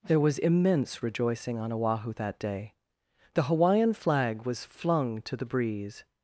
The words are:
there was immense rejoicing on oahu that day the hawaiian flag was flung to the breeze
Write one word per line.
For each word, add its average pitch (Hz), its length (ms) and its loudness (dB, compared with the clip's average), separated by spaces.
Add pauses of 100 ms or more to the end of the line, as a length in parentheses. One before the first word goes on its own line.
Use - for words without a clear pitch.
there 160 160 4
was 147 200 2
immense 175 640 2
rejoicing 117 560 -2
on 113 120 -4
oahu 113 420 -2
that 104 260 -6
day 101 340 -6 (600)
the 151 100 2
hawaiian 185 480 4
flag 123 540 0
was 123 180 -4
flung 135 580 -2
to - 140 -8
the 120 80 -6
breeze 107 600 -4 (200)